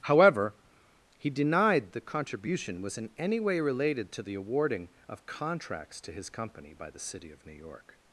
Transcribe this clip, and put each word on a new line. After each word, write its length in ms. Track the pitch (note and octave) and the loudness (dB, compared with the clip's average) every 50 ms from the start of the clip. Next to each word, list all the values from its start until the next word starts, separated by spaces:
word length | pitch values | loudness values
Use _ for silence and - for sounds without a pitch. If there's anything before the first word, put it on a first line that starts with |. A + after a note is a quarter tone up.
However, 540 | - - D3 D#3 F#3 G3 C#3+ G#2 G2+ G#2+ - - _ - - - _ _ _ _ _ _ _ | 4 6 8 10 10 10 10 6 0 -2 -4 -10 _ -20 -20 -20 _ _ _ _ _ _ _
he 120 | _ - D3 | _ -4 -4
denied 600 | C3+ C#3 D3 D3+ D#3+ F3+ G#3+ A3 F#3+ D3 G#2+ F#2 | 0 2 2 4 4 6 6 6 4 4 2 0
the 80 | - A#2 | -10 -10
contribution 800 | - - - D#3 C#3 - - G#2+ G2 - F3+ - - - F2+ F2 | -10 -4 -4 -4 -4 -4 -6 -6 -4 -4 -4 -4 -4 -6 -8 -6
was 160 | G2 G2+ - | -6 -8 -6
in 120 | A#2+ A2+ - - | -8 -10 -10 -8
any 220 | - D#3+ G3 A3 A#3 | -6 -2 -2 -2 0
way 200 | G#3+ G3+ F#3 E3 | 0 0 0 2
related 520 | D#3 C#3+ B2+ B2 C#3+ D3+ D3 B2 G#2 F2+ - | 0 0 0 2 0 0 0 -2 -4 -6 -8
to 80 | - | -10
the 140 | G2+ G2 G2+ | -8 -6 -6
awarding 520 | G2 F#2+ G#2 B2 C#3+ D3+ D3 A#2 F2+ F2 - - - - | -6 -4 -2 0 0 2 0 0 -2 -4 -10 -16 -20 -14
of 180 | - A2 - _ | -14 -14 -14 _
contracts 760 | - - - D3 D#3 E3+ D#3+ - - F#2+ D#2+ D2+ - - - | -14 -10 -6 -4 -4 -4 -6 -6 -8 -8 -8 -10 -14 -16 -16
to 100 | - - | -14 -12
his 180 | E2 G2 F2+ - | -12 -12 -12 -10
company 440 | - - A2+ G#2+ - - D2 D2 D#2 | -8 -10 -10 -10 -10 -16 -18 -18 -16
by 160 | - E2 D2+ | -14 -14 -14
the 100 | - - | -12 -12
city 300 | - - - F#2 E2 D#2 | -12 -12 -12 -12 -14 -16
of 160 | D2+ D2+ _ | -20 -18 _
New 60 | D#2+ | -20
York. 480 | D2+ D2 D#2 D#2+ D2 - _ - - _ _ _ | -18 -16 -16 -16 -16 -18 _ -20 -20 _ _ _